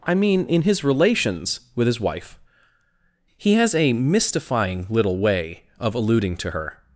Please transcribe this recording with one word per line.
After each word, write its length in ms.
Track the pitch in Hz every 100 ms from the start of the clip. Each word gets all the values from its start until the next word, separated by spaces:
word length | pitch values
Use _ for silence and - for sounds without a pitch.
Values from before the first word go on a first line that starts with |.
"I 120 | -
mean 320 | 185 202 185 180
in 160 | 170
his 200 | 170 202
relations 760 | 139 135 190 233 110 85 87 - _
with 120 | - 120
his 140 | 110
wife. 380 | 95 78 - - - _ _ _ _ _ _ _ _ _
He 180 | 202
has 220 | 214 233 160
a 180 | 147
mystifying 920 | 117 135 202 - 160 - 120 95 92 92
little 280 | 110 104 92
way 460 | 107 95 82 85 _ _
of 180 | 110 113
alluding 420 | 107 113 98 85
to 140 | 87
her." 340 | 80 76 - _